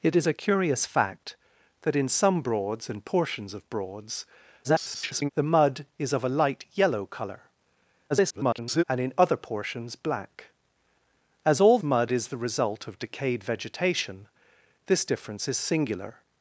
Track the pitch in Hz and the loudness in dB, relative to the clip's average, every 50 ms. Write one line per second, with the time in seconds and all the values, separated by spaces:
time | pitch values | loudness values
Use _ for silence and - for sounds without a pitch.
0 | - 165 160 175 151 170 147 - - - 202 196 185 160 131 - - - - 143 | 2 4 4 4 2 2 -2 0 0 0 2 2 2 2 0 0 -2 0 2 2
1 | 110 95 175 - _ - - _ _ _ _ _ _ _ _ _ - 160 143 143 | 2 2 0 -10 _ -18 -18 _ _ _ _ _ _ _ _ _ -4 0 2 2
2 | 135 127 - - 208 196 190 170 120 123 113 104 98 101 110 113 - - 110 107 | 0 2 2 4 4 4 4 2 0 0 -2 0 0 -2 -4 -6 -6 -8 -10 -10
3 | - - - 180 165 - - - 104 98 98 101 _ _ - 107 98 92 98 107 | -6 -2 0 0 0 0 -4 -8 -8 -10 -10 -12 _ _ -6 -6 -6 -6 -8 -12
4 | 107 104 - - - _ - - - - - _ _ 135 156 160 - - - - | -12 -12 -12 -12 -12 _ -20 -20 -20 -20 -20 _ _ 0 0 0 0 -6 -10 -10
5 | - - - - 147 143 _ - 143 156 170 156 151 143 131 151 147 _ _ - | -10 -8 -6 -4 -4 -2 _ -2 0 4 4 4 4 4 2 -4 -14 _ _ -6
6 | 156 123 143 131 123 127 131 151 151 139 139 _ - _ _ 196 196 180 123 104 | -4 -2 -2 -2 -2 -2 0 2 0 0 0 _ -14 _ _ 2 2 2 2 -2
7 | 98 - - - 113 98 98 - _ _ _ _ _ _ _ _ _ _ _ _ | -6 -8 -8 -8 -8 -8 -8 -14 _ _ _ _ _ _ _ _ _ _ _ _
8 | _ _ 147 202 196 - - - 139 127 117 - 117 117 - 160 175 - 131 123 | _ _ 2 2 2 2 0 0 0 0 0 0 -4 -2 0 0 2 2 0 0
9 | 123 131 - - 180 160 139 - - - 120 104 101 - - 123 117 120 - _ | 0 -2 4 4 4 4 4 -2 -2 -6 -6 -6 -6 -6 -8 -8 -10 -10 -12 _
10 | - 160 139 107 92 _ _ - - - _ _ _ _ _ _ _ _ _ _ | -4 -4 -4 -4 -6 _ _ -20 -20 -20 _ _ _ _ _ _ _ _ _ _
11 | _ _ _ _ _ _ _ _ _ 156 151 - 196 214 247 233 175 147 135 117 | _ _ _ _ _ _ _ _ _ 2 4 8 8 8 8 6 4 2 2 2
12 | 120 113 123 123 110 - 139 120 117 123 107 - 123 104 107 107 - 117 95 _ | 4 2 0 -2 -2 -4 -8 -6 -6 -4 0 0 0 0 -2 -6 -10 -14 -10 _
13 | - - - - 139 131 123 113 - - 113 110 - 113 - - 175 185 175 - | -10 -10 -8 -4 -2 -2 -2 -2 -2 -4 -4 -4 -6 -12 -6 -2 -2 -2 0 -2
14 | - - 95 95 104 _ _ _ _ _ _ _ _ _ _ _ _ - 190 175 | -6 -6 -10 -16 -18 _ _ _ _ _ _ _ _ _ _ _ _ 0 0 0
15 | - - 131 - - - 107 101 - 147 123 - - - 170 160 151 120 104 90 | 2 -2 -4 -4 -4 -12 -10 -8 -6 -6 -6 -6 -2 -2 0 0 0 0 -2 -6
16 | 98 104 - _ _ _ _ _ | -6 -12 -14 _ _ _ _ _